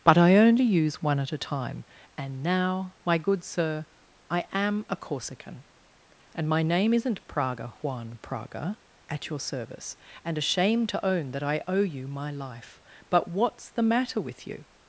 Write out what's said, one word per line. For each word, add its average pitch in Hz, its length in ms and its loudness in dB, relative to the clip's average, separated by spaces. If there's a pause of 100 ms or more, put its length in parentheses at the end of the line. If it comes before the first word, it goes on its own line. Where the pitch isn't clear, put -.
But 160 140 8
I 175 180 10
only 233 280 8
use 165 400 2
one 143 160 2
at 135 120 -4
a 156 60 -4
time, 123 480 -6 (320)
and 135 240 -8
now, 185 540 -2 (100)
my 170 140 2
good 180 240 0
sir, 156 420 -2 (460)
I 175 200 -2
am 208 380 -2
a 190 60 -2
Corsican, - 680 -10 (720)
and 156 160 -2
my 160 140 2
name 180 300 2
isn't 233 340 -2
Praga 123 540 -4
Juan 117 420 -6
Praga, 127 540 -6 (320)
at - 200 -6
your 147 100 -6
service, - 580 -10 (280)
and 165 120 -4
ashamed 208 520 2
to - 160 -4
own 175 260 0
that 139 120 -4
I 147 240 -2
owe 190 160 0
you 139 240 -4
my 139 240 -6
life. 131 500 -12 (280)
But - 180 4
what's 202 400 -2
the - 140 -2
matter 226 380 0
with 123 260 -8
you?" - 180 -10 (240)